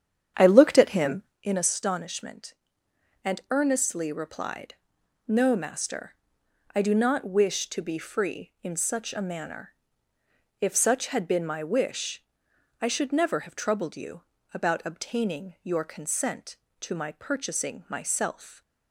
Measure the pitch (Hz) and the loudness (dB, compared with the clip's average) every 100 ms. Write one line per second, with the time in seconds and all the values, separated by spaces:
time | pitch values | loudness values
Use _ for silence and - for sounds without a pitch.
0 | _ _ _ - 185 208 294 - - 196 | _ _ _ 6 10 10 10 8 6 4
1 | 143 190 _ _ 208 185 170 - 202 180 | 0 -2 _ _ -4 0 0 0 -4 -4
2 | 165 - - - - _ _ _ _ _ | -6 -12 -12 -16 -20 _ _ _ _ _
3 | _ _ 190 190 _ 277 285 262 - 170 | _ _ -6 -6 _ 0 2 2 0 -2
4 | 160 151 156 - - - - - _ _ | -4 -4 -8 -8 -8 -8 -14 -20 _ _
5 | _ _ - 226 262 226 151 - - - | _ _ 0 4 4 2 -2 -8 -8 -8
6 | - _ _ _ _ _ _ 208 202 214 | -12 _ _ _ _ _ _ -2 2 4
7 | 240 285 202 190 196 - - - 170 160 | 2 0 0 2 2 0 -6 -8 -6 -8
8 | - - 190 - 170 _ 180 165 - 233 | -6 -4 -4 -4 -16 _ -8 -4 -2 -4
9 | - - 185 170 151 - - _ _ _ | -6 -6 -6 -6 -8 -12 -16 _ _ _
10 | _ _ _ _ _ _ 196 - 226 247 | _ _ _ _ _ _ -2 2 2 2
11 | - 254 170 175 165 156 156 247 - - | 0 -4 0 0 0 -6 0 0 0 -4
12 | - - _ _ _ _ _ _ 233 - | -8 -10 _ _ _ _ _ _ -4 -2
13 | 269 285 330 151 165 - - 214 160 139 | 0 0 0 -2 -6 -6 -2 -2 -4 -8
14 | - 170 _ _ _ 185 175 170 - 165 | -12 -14 _ _ _ -4 -2 -2 -6 -10
15 | - 240 220 151 190 - 180 170 160 - | -6 -4 -4 -4 -12 -14 -4 -4 -4 -10
16 | 151 - 254 - - - _ _ - 175 | -6 -2 -4 -6 -14 -20 _ _ -8 -6
17 | 151 - - 277 220 - 143 - - - | -6 -10 -6 -6 -4 -4 -6 -8 -10 -8
18 | - - 214 - - - _ _ _ | -4 -2 -2 -6 -18 -20 _ _ _